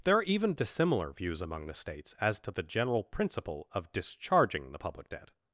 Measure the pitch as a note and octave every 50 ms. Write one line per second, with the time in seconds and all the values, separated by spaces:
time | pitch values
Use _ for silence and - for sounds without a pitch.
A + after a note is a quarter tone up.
0 | _ F3+ G3 A3 G3+ F3 G3 G#3+ A3 G#3 E3+ - B2+ - - - E3 F3+ D3+ G2+
1 | E2 C#2+ C#2 - F#2+ F2 E2 D#2+ E2+ D#2+ D#2+ D#2 D2+ D#2 D2+ - - - D2+ D2+
2 | - - - - G#2 G#2+ G#2+ - - - F#2+ - E2+ D#2 - A2+ A#2+ B2+ A#2+ A2
3 | G2 _ - - G#3+ F#3+ - - - - D#2 D2 - _ - G2 F2 - - -
4 | - - - _ - - F3+ F3 C3+ G2+ - D#2 C#2 C2 C#2+ D2+ - E2+ - -
5 | - _ - - - - _ _ _ _